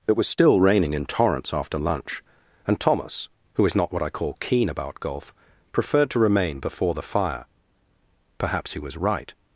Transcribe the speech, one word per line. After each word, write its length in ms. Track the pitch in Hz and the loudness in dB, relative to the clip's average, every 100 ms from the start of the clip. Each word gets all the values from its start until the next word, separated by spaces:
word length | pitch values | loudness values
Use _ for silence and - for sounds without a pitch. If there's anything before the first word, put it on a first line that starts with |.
| - | 0
It 100 | 110 | 0
was 100 | 107 | 0
still 320 | - 165 101 | 4 6 8
raining 340 | 95 104 78 | 6 6 2
in 120 | 73 | -2
torrents 480 | 71 - 117 69 - | -4 0 2 2 -4
after 240 | 76 71 76 | -6 -4 -4
lunch, 460 | 78 76 - - _ _ _ _ | -2 -2 -6 -14 _ _ _ _
and 140 | - 107 | -2 2
Thomas, 500 | - 147 - - - _ _ | 2 0 -4 -10 -10 _ _
who 140 | - 98 | 0 2
is 80 | |
not 160 | 101 87 | 2 -2
what 100 | 87 | -4
I 80 | 78 | -6
call 240 | - 78 - | -4 -6 -6
keen 300 | - 123 98 | -2 0 0
about 300 | 71 69 - | -4 -8 -8
golf, 340 | 80 69 - _ _ _ _ | -8 -8 -14 _ _ _ _
preferred 380 | - - 147 143 | -4 0 0 2
to 80 | 120 | 2
remain 400 | 110 101 90 69 | 4 4 0 -4
before 340 | 80 - 90 | -8 -2 -2
the 120 | 76 | -2
fire. 400 | - 104 90 64 60 _ _ _ _ _ _ _ _ _ | -2 -2 -2 -6 -12 _ _ _ _ _ _ _ _ _
Perhaps 360 | 90 90 - | -4 -4 -6
he 60 | 80 | -10
was 180 | 71 73 | -10 -4
right. 360 | 95 90 - - _ | -2 -2 -8 -20 _